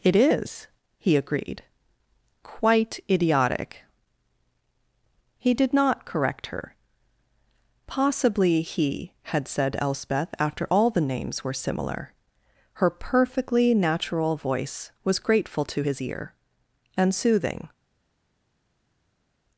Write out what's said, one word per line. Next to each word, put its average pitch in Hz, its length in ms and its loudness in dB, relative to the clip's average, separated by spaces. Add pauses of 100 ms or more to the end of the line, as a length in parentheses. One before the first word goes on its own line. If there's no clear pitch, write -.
"It 180 120 4
is," - 520 2 (300)
he 170 180 2
agreed. - 480 -4 (800)
"Quite 226 560 0 (100)
idiotic." 156 760 0 (1500)
He 247 160 2
did 262 200 2
not 277 320 2
correct - 420 -4
her. - 280 -12 (1120)
Possibly 208 720 2
he 160 500 -4 (120)
had 143 240 -4
said 135 320 -2
Elspeth 139 500 -4 (100)
after 151 320 -2
all 214 180 4
the 214 120 2
names 131 420 -4
were 131 100 -6
similar. - 600 -6 (600)
Her - 160 2
perfectly 240 840 2
natural 160 640 0
voice - 540 -6 (120)
was 190 160 0
grateful 202 460 0
to - 180 -4
his 143 200 -2
ear, - 340 -8 (640)
and 190 180 2
soothing. - 540 0 (1900)